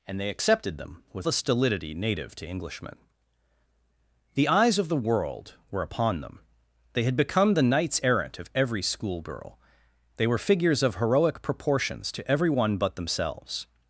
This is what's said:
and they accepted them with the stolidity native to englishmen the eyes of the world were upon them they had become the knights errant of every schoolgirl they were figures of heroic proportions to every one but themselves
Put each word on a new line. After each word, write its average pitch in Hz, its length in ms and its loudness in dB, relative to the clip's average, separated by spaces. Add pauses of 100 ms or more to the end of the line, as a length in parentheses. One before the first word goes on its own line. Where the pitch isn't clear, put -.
and 98 120 -6
they 101 100 -2
accepted 101 480 0
them 71 260 -14 (100)
with 92 140 -6
the 165 80 0
stolidity 117 600 0
native 87 420 -4
to 78 120 -12
englishmen 85 480 -8 (1400)
the 143 140 2
eyes 196 300 4
of 180 100 0
the 160 80 0
world 101 600 0 (160)
were 95 100 -2
upon 92 400 0
them - 180 -14 (540)
they 120 100 0
had 127 120 0
become 190 380 4
the 160 80 4
knights 139 400 2
errant 107 380 0
of 87 140 -12
every 120 280 0
schoolgirl 85 760 -6 (580)
they 113 100 2
were 117 120 2
figures 170 440 2
of 123 140 2
heroic 135 460 2
proportions - 720 -2
to - 180 -8
every 156 200 2
one 110 280 2
but 95 180 0
themselves - 680 -4 (240)